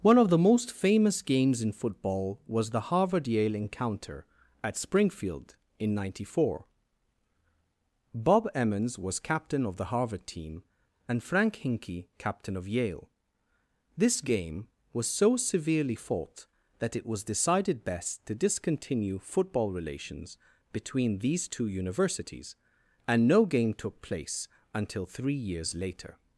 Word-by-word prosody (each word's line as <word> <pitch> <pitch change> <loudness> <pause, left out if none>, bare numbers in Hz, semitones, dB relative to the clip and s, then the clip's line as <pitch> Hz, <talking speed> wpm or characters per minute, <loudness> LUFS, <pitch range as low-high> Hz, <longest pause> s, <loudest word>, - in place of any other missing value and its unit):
One 220 +5 +9
of 235 -4 +8
the 170 - +7
most 235 +8 +6
famous 210 0 +4
games 130 -3 +3
in 110 -1 -1
football 95 -3 -4
was 115 -1 -1
the 115 -3 -2
Harvard 180 -3 +2
Yale 110 -2 +2
encounter 105 +1 -5 0.4
at - - -3
Springfield 105 - 0 0.2
in 105 -1 -1
ninety 100 -2 -6
four. - - +1 1.5
Bob 195 - +4
Emmons 115 -1 0
was 95 -1 -3
captain 155 -3 -1
of 95 -7 -4
the 100 +4 -5
Harvard 115 -7 -2
team 80 0 -11 0.4
and 120 -1 -1
Frank 205 - +2
Hinkey 110 - -5
captain 95 - -6
of 90 +1 -9
Yale. 115 +2 -2 0.9
This 240 +6 +4
game 100 - -3 0.2
was 120 0 -1
so 215 +5 +5
severely 160 - +1
fought - - -6 0.3
that 115 +1 -3
it 120 - -5
was 110 -3 -5
decided 170 - +2
best 90 -2 -5
to 110 0 -7
discontinue 135 - 0
football 170 - -1
relations 80 -6 -9 0.3
between 125 -7 -1
these 150 - 0
two 120 - -3
universities 95 - -3 0.5
and 120 0 +5
no 225 - +8
game 120 - +2
took 105 - -9
place - - -5 0.3
until 105 -2 -4
three 135 +9 -3
years 85 -7 -4
later. 95 +1 -8
115 Hz, 135 wpm, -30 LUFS, -, 1.5 s, One